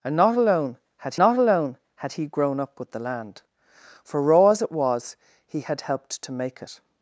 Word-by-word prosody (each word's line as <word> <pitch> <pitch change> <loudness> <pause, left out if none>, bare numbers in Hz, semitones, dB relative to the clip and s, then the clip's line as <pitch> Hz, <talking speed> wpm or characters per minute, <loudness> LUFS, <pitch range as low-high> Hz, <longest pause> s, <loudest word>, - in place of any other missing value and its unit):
And 135 +4 -4
not 215 +7 +5
alone 175 - +2 0.2
had 135 - -9
not 225 +7 +6
alone 180 - +3 0.2
had 140 -1 -9
he 155 -1 -5
grown 145 -1 -1
up 140 0 -7
with 125 - -11
the - - -9
land, 115 -4 -9 0.6
for, 145 - -4
raw 165 +7 +7
as 210 +1 +4
it - - -4
was, 125 -6 -2 0.3
he 155 - -7
had 150 +1 -5
helped 135 -1 -6
to - - -10
make 130 0 -7
it. - - -16
140 Hz, 205 wpm, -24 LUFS, 130-170 Hz, 0.6 s, raw